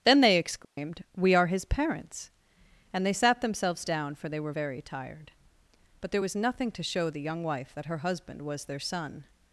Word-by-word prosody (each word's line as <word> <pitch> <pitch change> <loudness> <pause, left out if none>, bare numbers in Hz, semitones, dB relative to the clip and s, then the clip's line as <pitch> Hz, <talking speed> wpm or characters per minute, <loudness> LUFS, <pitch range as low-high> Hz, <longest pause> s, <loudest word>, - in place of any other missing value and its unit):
Then 265 +4 +10
they 215 -8 +10
exclaimed: 165 +1 -5
"We 185 0 +6
are 180 0 +8
his 185 +1 -1
parents!" 300 +2 -3 0.6
and 185 0 -1
they 200 - +3
sat 240 +5 +5
themselves 190 -7 -1
down, 150 -3 -2
for 160 +2 -8
they 155 0 -4
were 150 0 -5
very 150 -2 -4
tired. 145 +2 -11 0.7
But - - -8
there 200 -1 +2
was 195 +1 -2
nothing 245 +3 0
to 175 - -8
show 170 0 0
the 150 -2 -7
young 160 +3 -5
wife 135 -5 -4
that 150 -1 -8
her 165 +1 -4
husband 175 0 -5
was 145 -1 -6
their 140 0 -8
son. 150 -3 -5
170 Hz, 200 wpm, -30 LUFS, 150-190 Hz, 0.7 s, Then